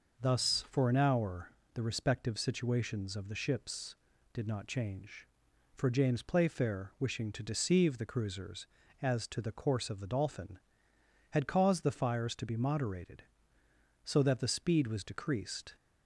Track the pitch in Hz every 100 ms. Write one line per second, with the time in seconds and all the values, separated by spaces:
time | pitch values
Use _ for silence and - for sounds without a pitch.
0 | _ _ 127 123 - - - - 123 131
1 | 143 123 101 90 - _ _ - 113 -
2 | - 123 127 104 - - 117 123 110 107
3 | 95 101 98 110 - 127 - - - -
4 | _ _ _ - 107 104 98 131 107 95
5 | 95 - - _ _ _ _ - 131 120
6 | 131 117 - 180 165 - 120 95 98 _
7 | 131 - 110 101 110 107 - 185 170 120
8 | 110 123 107 95 92 95 - _ _ _
9 | 135 120 - - 110 - - 127 - 98
10 | 98 127 147 - 87 92 _ _ _ _
11 | _ _ _ 151 143 185 190 180 147 -
12 | 127 120 117 - 113 113 131 151 110 92
13 | 82 - - _ _ _ _ _ _ _
14 | - 151 135 131 - - - 165 123 110
15 | - - - 123 - - - - _ _